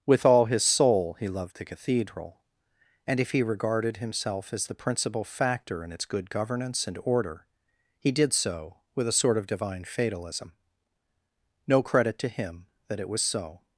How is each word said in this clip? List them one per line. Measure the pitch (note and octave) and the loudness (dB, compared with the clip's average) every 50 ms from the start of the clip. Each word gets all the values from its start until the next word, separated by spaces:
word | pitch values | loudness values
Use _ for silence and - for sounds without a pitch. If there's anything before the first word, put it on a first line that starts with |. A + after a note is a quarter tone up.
| _ | _
With | - C3+ B2 - | 6 4 6 8
all | C3+ B2 B2 A#2 | 8 8 8 6
his | A2 A#2+ G#2+ - | 4 2 2 2
soul | - - - D3 B2+ A2+ F#2+ F2 E2 - - | 2 4 6 6 6 6 4 2 -2 -6 -6
he | - | -6
loved | G2 F#2 F#2+ F2+ F2 - | -6 -4 -6 -8 -8 -10
the | - F2+ | -14 -12
Cathedral, | - F2+ - - - B2+ A#2+ G#2+ G2 - - F2 E2+ - _ _ _ _ _ _ _ _ _ _ _ _ _ _ | -12 -12 -8 -2 0 0 0 0 -4 -8 -12 -12 -12 -16 _ _ _ _ _ _ _ _ _ _ _ _ _ _
and | - C3+ B2+ | -2 -2 -2
if | B2+ - | -2 0
he | - C3+ A#2+ | 0 0 0
regarded | A2 A2 F#2+ - A2 A2+ A2 A2 A#2 A2 | 0 -2 -2 -2 0 0 0 0 -2 -4
himself | G2+ A#2 A2+ G#2+ - - A2 G2 G2 F#2+ - | -4 -10 -8 -6 -6 -4 -4 -6 -6 -6 -8
as | - G#2 - | -6 -6 -6
the | - - | -6 -8
principal | - - B2+ B2 - - A#2+ A2 A2+ G#2 | -4 -2 -2 -2 0 -2 -4 -4 -4 -6
factor | - - - C#3 B2+ B2 B2 _ - F#2 E2 E2 | -6 -2 -2 0 0 0 -4 _ -8 -8 -8 -8
in | E2+ | -10
its | E2+ - - | -8 -10 -8
good | _ - G2+ F2+ F#2 | _ -4 -6 -6 -4
governance | - G#2+ G#2+ A2+ B2 B2 B2+ B2+ A#2+ - - | -4 -4 -4 -2 -4 -4 -4 -4 -4 -4 -4
and | - F2+ - - | -4 -8 -6 -2
order | B2+ B2 B2 A2 E2 D#2 E2 _ _ _ _ _ _ _ _ _ _ _ _ | 0 0 0 0 -2 -8 -12 _ _ _ _ _ _ _ _ _ _ _ _
he | _ C#3+ B2+ | _ 0 4
did | C#3+ D3+ C3+ | 4 2 2
so | - - - G#2 F2 E2 D#2 D#2+ - _ _ _ _ | 2 0 -2 -2 -4 -6 -10 -12 -16 _ _ _ _
with | C#3 A#2+ A#2 | -2 -2 0
a | A2 - | 2 4
sort | - B2+ A2 | 4 4 4
of | A2 G2 | 2 0
divine | - G#2+ F#2 A2 G2 F#2+ F#2 F2 | -2 -4 -4 -4 -6 -6 -8 -10
fatalism | - - - A#2+ A2+ G2+ F2 F2 E2+ E2 - - F2 _ _ _ _ _ _ _ _ _ _ _ _ _ _ _ _ _ _ _ _ _ _ _ | -8 -2 -2 -2 -2 -2 -6 -8 -8 -10 -10 -12 -12 _ _ _ _ _ _ _ _ _ _ _ _ _ _ _ _ _ _ _ _ _ _ _
no | - C3+ C3+ B2+ | 4 4 4 4
credit | - - C3 A#2 A#2 G#2+ | 4 4 4 4 4 -2
to | - - B2 | -4 -6 -6
him | - - G#2+ F2 E2+ F2 F2 _ _ _ _ | -4 -4 -6 -6 -8 -14 -20 _ _ _ _
that | _ G#2+ G2 | _ -6 -6
it | F#2+ F#2+ | -6 -4
was | G#2 A2 | -4 -2
so. | - - - G#2+ F2+ D#2 E2 - _ _ _ | -2 -2 -2 -4 -6 -8 -14 -18 _ _ _